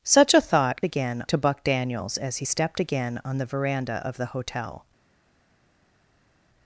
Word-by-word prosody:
Such 280 +1 +8
a 320 - +9
thought 145 - +1
again 130 -8 -3
to - - +1
Buck 140 0 0
Daniels 125 -6 -1
as 130 -2 -4
he 140 - -7
stepped 160 +5 0
again 130 -8 -3
on 135 0 -6
the 135 -1 -3
veranda 135 -3 -3
of 130 -1 -7
the 125 -2 -6
hotel. 130 -2 -8
135 Hz, 155 wpm, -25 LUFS, 125-145 Hz, -, a